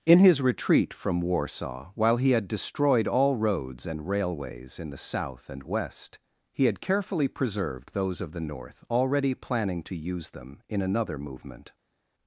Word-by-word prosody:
In 170 +1 +10
his 180 -6 +9
retreat 125 -2 +3
from 85 - -1
Warsaw, 85 -4 -3
while 115 +2 +4
he 130 +2 +4
had 115 -5 +2
destroyed 120 +4 +2
all 135 +2 +4
roads 85 - -2
and 80 -1 -6
railways 75 -11 -4
in 80 -2 -6
the 70 - -9
south 65 -1 -5
and 70 0 -9
west, - - -5 0.3
he 135 - +2
had 105 -6 +1
carefully 190 -6 +1
preserved 100 - -3
those 95 -2 -1
of 90 -6 -5
the 85 - -6
north 75 -6 -8
already 130 +2 +2
planning 100 -11 -2
to 95 - -7
use 85 0 -5
them 65 +3 -13
in 105 -2 -1
another 95 -5 -1
movement. 70 -3 -11
95 Hz, 165 wpm, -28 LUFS, 75-125 Hz, 0.3 s, In